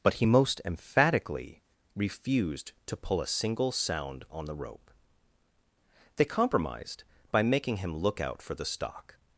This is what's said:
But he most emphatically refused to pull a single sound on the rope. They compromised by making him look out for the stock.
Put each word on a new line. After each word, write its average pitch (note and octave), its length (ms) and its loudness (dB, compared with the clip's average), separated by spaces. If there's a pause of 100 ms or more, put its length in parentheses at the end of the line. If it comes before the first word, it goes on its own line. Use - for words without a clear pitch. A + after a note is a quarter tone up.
But G2+ 120 4
he - 100 2
most B2+ 420 4
emphatically G2 960 0 (340)
refused G2+ 760 -2 (160)
to A2 100 -6
pull F#2 240 -2
a C2 60 -4
single A2+ 440 0
sound C#2+ 600 -4
on D#2 140 -8
the D2+ 100 -6
rope. C2 360 -12 (1200)
They D3+ 100 6
compromised F2 760 -2 (280)
by G#2+ 120 4
making B2 340 2
him F2+ 200 -4
look E2+ 240 0
out C2+ 200 -4
for - 140 -8
the C#2 100 -8
stock. - 500 -8 (240)